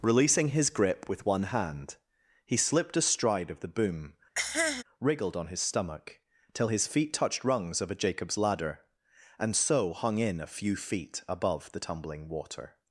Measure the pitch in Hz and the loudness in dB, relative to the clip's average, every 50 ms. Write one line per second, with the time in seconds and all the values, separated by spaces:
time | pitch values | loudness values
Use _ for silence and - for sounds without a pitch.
0 | - 113 113 123 143 151 - 180 156 147 131 156 143 - - - 104 92 90 - | 4 6 6 6 6 6 4 4 2 2 2 2 2 2 4 4 4 4 2 0
1 | - - 95 - - 104 95 95 98 90 - 117 95 82 73 71 69 - - _ | -2 -6 -6 -2 0 0 2 2 0 0 0 -2 -2 -2 -6 -8 -10 -12 -16 _
2 | _ _ _ _ _ _ _ _ _ - 127 117 - - 139 165 170 - - 165 | _ _ _ _ _ _ _ _ _ -2 0 0 2 4 2 2 2 2 0 0
3 | 160 - - - - 113 104 95 87 80 82 - - 85 - 113 110 98 85 80 | 2 2 0 2 2 2 2 2 -2 -6 -8 -10 -10 -6 0 0 2 2 0 -4
4 | 76 76 - _ _ _ _ - - - - 302 330 320 277 254 240 _ _ _ | -8 -12 -16 _ _ _ _ -4 -4 -2 -2 0 0 0 -2 -4 -10 _ _ _
5 | - 139 156 120 107 90 85 90 85 85 92 90 - - - 113 95 82 78 76 | 0 0 2 2 -2 -4 -2 -4 -6 -6 -6 -4 -4 0 0 0 0 0 -6 -10
6 | _ - - _ _ _ _ _ _ _ _ - 120 110 113 104 - - - 151 | _ -18 -20 _ _ _ _ _ _ _ _ 0 0 2 2 0 0 0 2 0
7 | 156 151 - - 135 - - - - 127 131 117 90 85 85 - 98 87 98 - | 0 0 0 0 0 0 0 0 0 0 0 0 0 -4 -4 -4 -4 -4 -2 0
8 | - 98 - - 95 85 - 104 104 104 101 - 82 78 73 - _ _ _ _ | 0 0 0 -2 -4 -4 -2 0 2 0 0 0 -2 -6 -6 -8 _ _ _ _
9 | _ _ _ - - - - - 110 110 107 - - - 156 135 104 87 80 - | _ _ _ -20 -20 -20 -6 -4 -2 0 0 0 2 4 4 2 2 0 -2 0
10 | - 117 107 110 113 107 90 80 78 - - - 101 104 101 - - - 113 92 | 0 0 2 2 2 0 0 -4 -6 -8 -8 -4 -2 -2 -2 -2 -2 -4 -4 -4
11 | 78 - - - - - 92 85 - 95 85 76 - - - - - - 85 82 | -4 -8 -12 -12 -8 -8 -4 -2 0 0 0 -2 -6 -10 -10 -10 -6 -6 -8 -6
12 | 76 80 76 76 76 80 80 78 - - - - - - _ _ _ _ | -6 -8 -8 -10 -10 -8 -8 -8 -8 -8 -12 -12 -12 -14 _ _ _ _